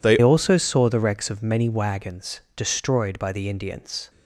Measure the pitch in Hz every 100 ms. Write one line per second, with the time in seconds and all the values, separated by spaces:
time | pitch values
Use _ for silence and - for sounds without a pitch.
0 | 110 110 120 160 - 180 - 139 120 113
1 | 110 104 - 104 107 113 117 110 104 98
2 | 95 90 - - _ - 120 - - 127
3 | 101 92 98 98 98 98 98 - - -
4 | - _